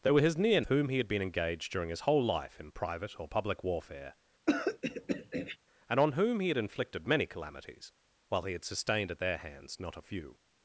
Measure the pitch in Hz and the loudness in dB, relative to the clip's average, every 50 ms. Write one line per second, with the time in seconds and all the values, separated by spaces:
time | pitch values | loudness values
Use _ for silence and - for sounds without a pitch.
0 | - - 143 147 143 165 160 156 202 233 214 165 110 - 131 143 147 131 135 131 | 4 6 6 6 6 6 4 4 4 4 4 4 4 4 2 2 2 2 0 0
1 | 117 98 104 101 95 95 85 87 85 85 85 82 - - - 95 85 82 82 - | 0 2 0 0 0 0 0 0 0 0 0 -2 -6 -4 -2 -2 -2 -2 -4 0
2 | - - 151 147 123 110 98 80 69 65 - - 78 76 _ - - 87 85 85 | 2 4 4 4 4 4 2 0 -2 -6 -12 -14 -16 -14 _ -4 -4 -4 -2 -4
3 | 98 104 - - 80 76 - 110 101 104 92 - - 92 87 82 - - - 69 | -6 -8 -8 -10 -10 -2 -2 -2 0 0 -2 -2 0 -2 -2 -2 -4 -8 -12 -12
4 | 69 67 - _ _ _ _ _ _ - 294 - - - - - - 240 - 247 | -12 -12 -14 _ _ _ _ _ _ 0 0 2 0 -2 -4 -2 -8 -6 -6 -8
5 | - - - - - - - 131 - - - _ _ _ _ _ _ _ 117 131 | -6 -6 -6 -6 -6 -6 -6 -6 -6 -6 -12 _ _ _ _ _ _ _ 4 4
6 | 147 156 131 151 202 233 247 208 185 180 151 123 107 101 - - 123 - - - | 4 4 4 2 2 2 2 0 0 0 2 0 0 -2 -2 -4 -4 -4 -4 -8
7 | - 113 143 147 101 - - 92 76 76 71 67 - - 64 - - - _ _ | 0 2 2 2 2 -2 -4 -8 -8 -8 -10 -12 -14 -16 -16 -16 -18 -20 _ _
8 | _ _ _ _ _ _ 104 92 85 98 87 85 - - 101 - - - 107 107 | _ _ _ _ _ _ -2 -2 -2 -2 -6 -4 -6 -6 -8 -4 -2 0 0 2
9 | 101 87 85 - 90 92 87 78 - 78 71 71 71 73 - - 90 85 - 85 | 0 -2 -2 -2 0 -2 0 -2 -6 -12 -14 -14 -14 -14 -10 -8 -8 -8 -8 -10
10 | - - 101 90 76 67 64 _ _ _ _ _ | -12 -8 -8 -8 -8 -10 -18 _ _ _ _ _